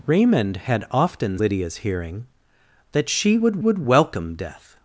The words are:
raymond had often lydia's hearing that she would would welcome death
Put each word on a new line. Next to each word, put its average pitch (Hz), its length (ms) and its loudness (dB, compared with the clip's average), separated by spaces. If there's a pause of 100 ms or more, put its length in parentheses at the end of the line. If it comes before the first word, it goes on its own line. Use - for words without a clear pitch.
raymond 151 520 2
had 110 340 -2
often 123 480 -2
lydia's 95 420 -2
hearing 92 480 -6 (680)
that 147 160 0
she 214 300 2
would 220 280 0
would 196 300 0
welcome 117 500 2
death 85 300 -12 (180)